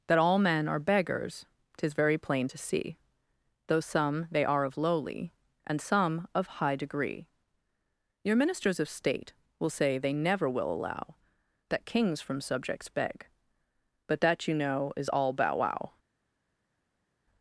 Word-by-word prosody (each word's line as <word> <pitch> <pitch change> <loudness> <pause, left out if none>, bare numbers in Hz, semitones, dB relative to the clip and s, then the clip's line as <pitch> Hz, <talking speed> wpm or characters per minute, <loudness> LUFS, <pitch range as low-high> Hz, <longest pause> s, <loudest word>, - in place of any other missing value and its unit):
That 165 - +6
all 175 +4 +6
men 160 -6 +4
are - - 0
beggars, 190 +4 0 0.3
'tis 155 -2 -2
very 150 0 +4
plain 135 -4 -1
to 145 - -11
see, - - -3 0.7
Though 160 0 +3
some 155 +1 0
they 150 -4 +3
are 140 0 +3
of 135 +2 -5
lowly, 170 +3 -1 0.4
and 150 -1 -1
some 175 0 +1
of 190 0 -2
high 140 -3 +1
degree: 140 -1 -4 1.0
Your 210 +3 +3
ministers 260 - +2
of 155 - 0
State - - -3 0.3
will - - 0
say 145 -4 +1
they 140 +1 -1
never 165 +1 +2
will 125 - -1
allow - - -5 0.6
That - - -2
kings 210 -11 +1
from 135 +1 -5
subjects - - -4
beg; - - -3 0.8
but 155 - 0
that 170 0 +4
you 165 - +2
know 140 -2 0
is 140 - -4
all 135 -1 +2
bow 130 - +1
wow. - - -2
155 Hz, 150 wpm, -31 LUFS, 140-170 Hz, 1.0 s, That